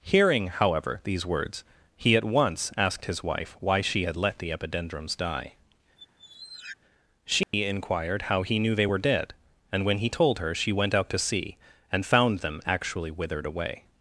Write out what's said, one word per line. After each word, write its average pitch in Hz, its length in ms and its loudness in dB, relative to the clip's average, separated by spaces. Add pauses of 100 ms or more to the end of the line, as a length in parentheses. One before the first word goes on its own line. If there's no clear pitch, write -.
Hearing, 175 460 4
however, 82 560 2
these 92 220 -4
words, 85 380 -4 (320)
he 113 220 6
at 113 60 4
once 110 520 0
asked 98 300 0
his - 180 -6
wife 80 360 -6
why 95 220 2
she 95 220 -2
had 85 140 -4
let 95 220 -2
the 85 120 -6
epidendrums 82 640 -6
die. 76 380 -6 (1700)
She - 380 0
inquired 95 600 -2
how 95 200 2
he 110 160 0
knew 110 160 2
they 104 120 4
were 101 140 2
dead, 117 340 0 (400)
and 95 120 0
when 101 140 2
he 117 100 0
told 143 300 2
her 82 160 -2
she - 180 -2
went 101 220 2
out 95 140 2
to 92 100 -2
see, - 380 -4 (340)
and 95 160 0
found 120 320 6
them 76 260 -6
actually 87 460 -2
withered 80 360 -6
away. 80 360 -6 (180)